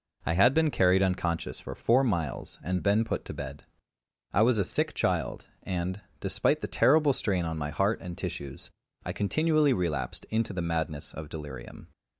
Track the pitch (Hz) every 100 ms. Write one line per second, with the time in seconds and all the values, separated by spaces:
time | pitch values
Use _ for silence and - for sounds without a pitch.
0 | _ _ 85 85 117 147 160 - 92 92
1 | 92 90 87 82 - 69 - - - 123
2 | 135 87 73 50 - - 85 92 98 104
3 | 113 98 - 71 69 71 _ _ _ _
4 | _ _ _ - 117 110 92 - 156 -
5 | 101 87 62 53 - _ - 90 90 92
6 | - _ 98 - 123 156 - - 117 156
7 | 151 131 - 92 85 80 76 76 98 110
8 | 90 85 90 - 71 69 - _ _ _
9 | - - 101 - 165 156 147 104 87 71
10 | 64 - - 110 113 90 85 82 80 76
11 | - - 73 80 73 64 58 - 87 _
12 | _